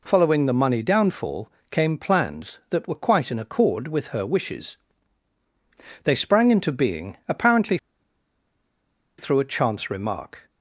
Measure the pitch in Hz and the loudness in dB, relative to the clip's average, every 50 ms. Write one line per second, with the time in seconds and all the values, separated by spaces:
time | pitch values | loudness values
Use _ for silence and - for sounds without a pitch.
0 | _ - 208 185 175 151 156 147 143 131 123 127 135 131 123 113 110 143 196 220 | _ 2 4 4 6 4 4 2 2 2 2 2 2 2 0 0 0 2 2 2
1 | 214 190 - - - 76 71 87 113 _ _ _ _ _ - 165 160 160 160 151 | 2 2 0 -2 -8 -6 -6 -8 -10 _ _ _ _ _ -2 0 0 0 -2 -4
2 | - - 196 180 135 76 73 78 - - - - _ _ - 165 - - 156 - | 0 0 2 2 2 -2 -6 -10 -14 -16 -18 -20 _ _ -4 -4 -4 -4 -10 -4
3 | - - 220 180 143 - 131 110 107 _ - - 240 151 90 98 127 156 151 151 | 0 2 2 2 2 -2 -6 -6 -6 _ 0 2 2 2 2 -2 -6 -4 -4 -4
4 | - - - 110 98 110 170 190 - - - 60 - - - _ _ _ _ _ | -4 -4 -4 -4 -2 -2 -2 -4 -2 -4 -12 -12 -12 -16 -18 _ _ _ _ _
5 | _ _ _ _ _ _ _ _ _ _ _ _ _ _ _ - - - - - | _ _ _ _ _ _ _ _ _ _ _ _ _ _ _ -20 -20 -20 -20 -4
6 | _ 160 135 - - _ 196 214 240 240 233 196 - 160 139 127 139 107 85 78 | _ -2 0 0 2 _ 2 4 4 4 4 2 2 -2 0 0 0 0 0 -4
7 | 85 101 - _ _ - 180 - - 240 233 233 208 - 190 - _ _ _ _ | -8 -12 -14 _ _ -8 -4 2 2 4 4 4 2 0 -4 -4 _ _ _ _
8 | _ _ _ _ _ _ _ _ _ _ _ _ _ _ _ _ _ _ _ _ | _ _ _ _ _ _ _ _ _ _ _ _ _ _ _ _ _ _ _ _
9 | _ _ _ - - - 143 135 135 135 - - 139 117 107 98 - - 101 95 | _ _ _ -18 -4 0 0 0 0 -2 0 0 0 0 0 -4 -6 -8 -8 -6
10 | 101 107 98 76 - - - - _ _ _ _ | -4 -6 -6 -6 -8 -14 -18 -20 _ _ _ _